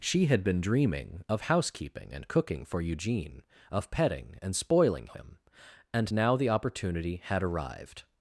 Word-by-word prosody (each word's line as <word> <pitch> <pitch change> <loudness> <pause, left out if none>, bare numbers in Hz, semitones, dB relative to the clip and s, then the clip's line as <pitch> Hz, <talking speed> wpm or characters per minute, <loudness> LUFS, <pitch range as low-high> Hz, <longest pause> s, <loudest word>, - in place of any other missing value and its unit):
She 180 +1 +4
had 125 - +4
been 95 -2 +1
dreaming 95 - 0
of 110 0 0
housekeeping 150 - -1
and - - -12
cooking - - 0
for 90 - -4
Eugene, 85 +1 -4 0.3
of - - -3
petting - - -1
and 95 0 -4
spoiling 165 - +4
him, - - -18 0.5
and 110 -2 0
now 115 +4 +4
the 130 -2 +2
opportunity 95 -7 -1
had 95 +1 -2
arrived. 85 -8 -5
95 Hz, 155 wpm, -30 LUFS, 85-120 Hz, 0.5 s, She